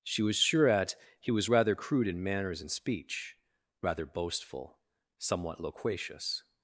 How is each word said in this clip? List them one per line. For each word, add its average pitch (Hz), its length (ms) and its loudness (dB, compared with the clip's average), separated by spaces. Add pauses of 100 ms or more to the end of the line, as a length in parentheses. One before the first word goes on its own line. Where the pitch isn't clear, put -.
She - 200 -2
was 104 120 2
sure 156 320 4
at 101 280 4 (240)
he - 120 -4
was 107 180 2
rather 110 280 6
crude 123 320 0
in 87 160 -2
manners 95 380 -2
and 78 100 -8
speech, - 680 -6 (440)
rather 82 240 -2
boastful, 71 760 -6 (380)
somewhat 87 420 -4
loquacious. - 840 -6 (200)